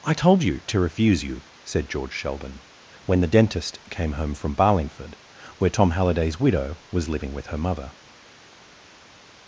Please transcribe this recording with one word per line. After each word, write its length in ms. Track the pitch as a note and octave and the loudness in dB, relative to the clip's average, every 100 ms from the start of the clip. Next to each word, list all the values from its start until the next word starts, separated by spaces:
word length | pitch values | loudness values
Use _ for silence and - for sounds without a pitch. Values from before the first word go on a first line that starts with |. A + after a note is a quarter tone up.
"I 120 | - | -2
told 260 | D3+ E3+ F#3+ | 2 4 4
you, 200 | A#2+ C2+ - | 2 -2 -2
to 120 | G2+ | 0
refuse 420 | F2 - A2 F2 | 0 2 4 4
you," 200 | C#2 B1 - - | 0 -10 -14 -20
said 260 | - - D2 | -4 -4 -2
George 240 | D2 C2+ | -6 -8
Sheldon, 500 | - D2 C#2 C2+ C2+ - - - - - | -8 -8 -8 -10 -14 -20 -20 -20 -12 0
when 140 | F2+ | 2
the 100 | E2+ | 4
dentist 500 | A2 A2 - - - - | 4 4 0 -8 -14 -14
came 220 | - E2 | -6 -4
home 200 | D2 D2+ | -2 -6
from 220 | C#2+ D#2 C#2+ | -4 -6 2
Barlingford, 600 | G2 F#2+ D2 - C#2+ - - - - - | 4 4 -2 -10 -18 -18 -20 -20 -20 -2
where 120 | F#2 | -2
Tom 200 | - F#2+ | 4 2
Halliday's 500 | F2 F#2 E2+ D#2+ D#2+ | 4 0 2 -2 0
widow 380 | C#3 F2 C#2 E2 - | 0 0 -4 -10 -6
was 200 | F2+ D#2+ | -4 -2
living 240 | D2+ C#2+ | -4 -6
with 140 | C#2 - | -8 -8
her 100 | D2+ | -4
mother. 340 | F2 D#2 C2+ - - - - - - - - - - - - - - - | -4 -4 -8 -18 -20 -20 -20 -20 -20 -20 -20 -20 -20 -20 -20 -20 -20 -20